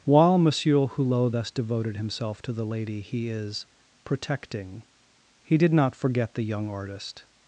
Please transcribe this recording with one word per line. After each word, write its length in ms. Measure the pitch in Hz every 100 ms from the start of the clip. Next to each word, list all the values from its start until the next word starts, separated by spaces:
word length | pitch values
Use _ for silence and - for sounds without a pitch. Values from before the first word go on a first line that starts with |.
While 320 | - 147 170 185
Monsieur 500 | 165 - 156 143 135
Hulot 460 | - 127 123 123
thus 180 | 117 110
devoted 460 | - 110 117 110 101
himself 440 | 107 - 110 104
to 100 | -
the 120 | 113
lady 360 | 110 113 110 107
he 280 | 95 123 117
is 380 | 113 104 104 - _ _ _
"protecting," 800 | - 135 - 139 - 107 95 101 - _ _ _ _ _
he 140 | _ 156
did 160 | 170
not 220 | 160 131
forget 400 | - 135 123 113
the 80 | -
young 260 | 110 104 107
artist. 560 | 101 98 98 - - _ _